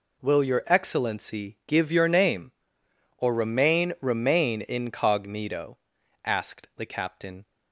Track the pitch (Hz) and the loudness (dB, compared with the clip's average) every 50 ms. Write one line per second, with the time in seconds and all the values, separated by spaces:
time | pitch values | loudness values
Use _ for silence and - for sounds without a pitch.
0 | _ _ _ _ - 131 147 147 139 131 127 123 - - 175 190 - - - 147 | _ _ _ _ 0 2 4 4 4 2 0 0 2 2 2 2 2 0 -2 0
1 | 123 117 107 104 - - - 107 101 98 - _ _ - 151 160 165 147 165 165 | 0 0 -4 -4 -6 -6 -6 -6 -6 -8 -12 _ _ 2 2 2 2 4 2 2
2 | 165 165 170 180 202 175 113 90 85 131 _ _ _ _ _ _ _ _ _ _ | 2 4 4 4 4 2 0 -4 -8 -14 _ _ _ _ _ _ _ _ _ _
3 | _ _ _ _ 127 123 117 113 110 110 113 127 139 156 165 170 175 175 - _ | _ _ _ _ -2 0 2 0 0 0 2 4 4 4 4 2 0 -2 -6 _
4 | - 127 117 113 117 131 160 175 156 123 113 107 104 - 123 123 123 120 - - | -2 -2 -2 0 2 2 2 2 2 0 -2 -4 -6 -6 -4 -4 -4 -6 -4 0
5 | - 110 104 104 98 101 104 107 107 104 90 85 82 - - _ _ _ _ _ | 2 2 2 2 -2 -6 -8 -6 -6 -6 -6 -8 -8 -10 -16 _ _ _ _ _
6 | _ _ _ _ - 110 104 95 - - - - - _ _ - 113 _ - - | _ _ _ _ -4 -2 -2 -2 -2 -6 -12 -14 -18 _ _ -12 -10 _ -6 -6
7 | 95 92 _ _ - 95 92 92 101 _ _ _ _ _ | -6 -8 _ _ -14 -12 -12 -14 -18 _ _ _ _ _